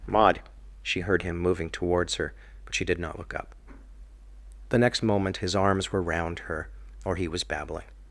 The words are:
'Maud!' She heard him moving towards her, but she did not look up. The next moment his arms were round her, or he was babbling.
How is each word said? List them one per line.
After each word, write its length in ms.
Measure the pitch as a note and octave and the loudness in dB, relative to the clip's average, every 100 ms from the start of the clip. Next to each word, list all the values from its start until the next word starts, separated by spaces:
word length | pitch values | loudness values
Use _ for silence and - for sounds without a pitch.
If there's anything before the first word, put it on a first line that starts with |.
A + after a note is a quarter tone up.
| - | 2
'Maud!' 340 | G#2 G#2 - - - - - | 8 8 6 -4 -18 -18 -10
She 200 | - F#2 | -4 -2
heard 220 | F2 F#2 | 2 2
him 140 | F2+ E2+ | 2 0
moving 320 | F2 F2 E2 | 2 2 -2
towards 460 | - F2 F2 E2+ | -2 2 2 2
her, 180 | - D2+ - - - | -2 -4 -6 -18 -18
but 100 | - | -6
she 120 | - F2 | -4 0
did 140 | F2 | -2
not 200 | E2 - | -2 -8
look 180 | - | -8
up. 200 | - - - - - - - - - - - - - - | -8 -8 -18 -20 -20 -18 -18 -18 -18 -20 -18 -18 -18 0
The 100 | B2 | 4
next 240 | A#2+ - | 4 4
moment 340 | A2 G2+ F#2+ F#2+ | 2 4 2 0
his 180 | F#2 | 0
arms 380 | G2 G2 F#2+ F2+ | 4 6 4 2
were 100 | F#2+ | 0
round 380 | E2+ E2 E2+ E2+ | 0 0 -2 -4
her, 280 | - D#2 - - - - | -6 -6 -6 -12 -16 -8
or 100 | F#2+ | -4
he 140 | F2+ F2 | -2 -2
was 140 | F2 | -2
babbling. 420 | - D#2 D2+ D#2+ - - - | -4 -6 -4 -8 -10 -20 -20